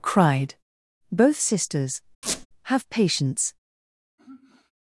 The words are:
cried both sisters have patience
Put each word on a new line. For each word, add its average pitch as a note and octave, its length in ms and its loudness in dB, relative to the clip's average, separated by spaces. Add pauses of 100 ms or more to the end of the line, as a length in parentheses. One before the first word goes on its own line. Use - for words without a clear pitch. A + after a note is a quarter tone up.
cried C#3+ 540 2 (560)
both A#3+ 280 4
sisters C#3+ 600 -2 (640)
have - 260 -2
patience - 640 -2 (1300)